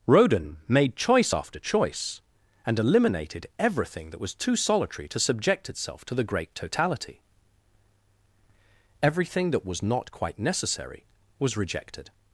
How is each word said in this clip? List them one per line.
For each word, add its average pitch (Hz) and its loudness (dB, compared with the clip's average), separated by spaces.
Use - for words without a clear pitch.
Rodin 120 6
made 135 4
choice - 4
after 76 -4
choice - -2
and 113 0
eliminated 110 2
everything 107 -2
that 80 -12
was 95 -6
too 123 -2
solitary 110 0
to - -6
subject 131 0
itself - -10
to 127 -6
the 123 0
great 90 -4
totality; 151 -4
everything 175 0
that 131 0
was 92 -4
not 110 -2
quite - -6
necessary - -4
was 131 0
rejected. - -6